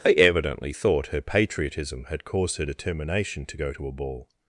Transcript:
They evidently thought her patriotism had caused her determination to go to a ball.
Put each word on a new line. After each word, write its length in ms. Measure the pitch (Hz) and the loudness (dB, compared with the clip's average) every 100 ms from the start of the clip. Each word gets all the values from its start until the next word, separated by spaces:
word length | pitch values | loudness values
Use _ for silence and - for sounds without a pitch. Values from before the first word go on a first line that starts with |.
They 120 | - | 6
evidently 580 | - 87 85 73 64 67 | 8 8 6 0 -4 -8
thought 360 | 71 107 76 - | 0 2 2 0
her 140 | 73 | -6
patriotism 840 | - 101 107 - 73 - 71 69 | 0 0 0 -2 -4 -4 -8 -8
had 180 | 64 78 | -8 -10
caused 340 | - 95 92 - | -4 -2 -2 -2
her 80 | |
determination 800 | 73 71 - 80 76 95 98 78 69 | -6 -4 -6 -6 -2 -2 -4 -8 -10
to 100 | |
go 180 | 73 71 | -6 -8
to 160 | 69 69 | -6 -10
a 60 | |
ball. 360 | 67 69 64 65 _ | -6 -8 -8 -14 _